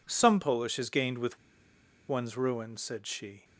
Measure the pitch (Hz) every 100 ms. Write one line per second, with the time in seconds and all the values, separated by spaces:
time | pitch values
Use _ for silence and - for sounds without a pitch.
0 | - - 233 208 143 120 117 - 120 139
1 | 127 123 123 - _ _ _ _ _ _
2 | - 131 117 127 131 120 113 113 - 110
3 | 101 - 104 101 _